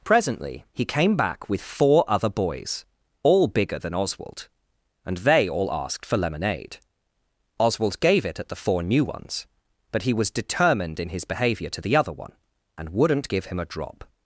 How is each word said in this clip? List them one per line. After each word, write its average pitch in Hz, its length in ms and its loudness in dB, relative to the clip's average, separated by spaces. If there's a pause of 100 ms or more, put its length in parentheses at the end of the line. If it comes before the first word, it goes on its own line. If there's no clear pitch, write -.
Presently 120 680 0
he 123 140 -2
came 185 300 2
back 107 340 -2
with 98 120 0
four 147 460 4
other 104 220 2
boys, - 560 -4 (380)
all 175 240 6
bigger 101 300 0
than 82 160 -6
Oswald; - 540 -6 (580)
and 90 120 -4
they 123 300 4
all 85 240 -2
asked 71 340 -6
for 117 120 0
lemonade. 85 600 -4 (840)
Oswald 113 400 0
gave 175 260 4
it 82 140 -6
at - 80 -8
the - 80 -8
four 90 260 0
new 120 220 2
ones, - 420 -8 (460)
but 104 120 -4
he 123 100 0
was 107 160 0
determined 104 720 -2
in 85 100 -6
his 85 140 -6
behaviour 98 460 -2
to - 120 -10
the 107 140 0
other 147 160 0
one, - 200 -14 (460)
and 80 120 -10
wouldn't 139 400 2
give 95 200 -2
him 90 120 -6
a 87 60 -4
drop. - 400 -10 (220)